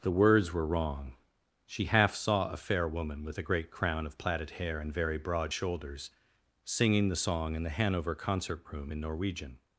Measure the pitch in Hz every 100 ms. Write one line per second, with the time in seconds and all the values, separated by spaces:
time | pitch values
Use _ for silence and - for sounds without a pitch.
0 | 98 87 107 110 87 85 78 85 78 71
1 | 65 - _ _ _ _ _ - 95 113
2 | 104 - - 104 92 - - 95 85 82
3 | 78 73 78 78 80 87 82 - 90 80
4 | 78 - 92 82 78 - 87 78 76 80
5 | 80 78 90 85 78 - 92 85 76 71
6 | - _ _ _ _ _ - - 113 104
7 | 101 85 - 82 80 80 82 76 107 90
8 | 82 80 - 95 - 80 - 73 71 76
9 | 78 78 98 85 73 65 _